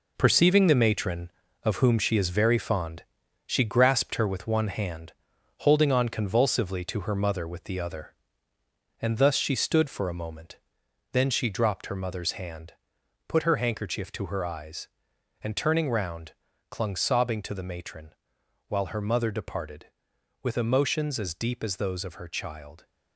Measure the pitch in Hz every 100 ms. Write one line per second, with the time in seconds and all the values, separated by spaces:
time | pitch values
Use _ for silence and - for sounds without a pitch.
0 | _ - 120 - 175 190 190 131 113 104
1 | 95 85 87 _ _ _ 110 98 127 113
2 | - 110 90 92 110 120 - 101 82 82
3 | - _ _ _ - - 110 123 127 131
4 | - - 104 95 - 110 107 104 95 82
5 | 82 _ _ _ _ _ - 147 147 127
6 | 120 - 101 110 135 - 92 92 90 104
7 | 92 101 101 95 82 87 - 92 87 80
8 | - _ _ _ _ _ _ _ _ _
9 | 117 113 139 - - 127 - 160 156 -
10 | 92 87 82 80 82 - _ _ _ _
11 | _ 127 135 - 120 98 113 98 - 98
12 | 95 90 85 - 90 80 82 _ _ _
13 | _ _ _ 160 170 135 120 113 101 -
14 | 90 - 90 98 87 80 76 78 - _
15 | _ _ _ _ 110 107 156 160 151 113
16 | 92 82 82 _ _ _ _ - 110 95
17 | - 123 123 110 - 98 92 90 - 82
18 | 78 _ _ _ _ _ _ 101 87 110
19 | 104 120 113 107 - 90 78 78 - _
20 | _ _ _ _ 127 123 113 131 143 -
21 | 151 123 95 - 117 123 110 95 98 92
22 | 92 - 87 - 85 78 73 78 _ _
23 | _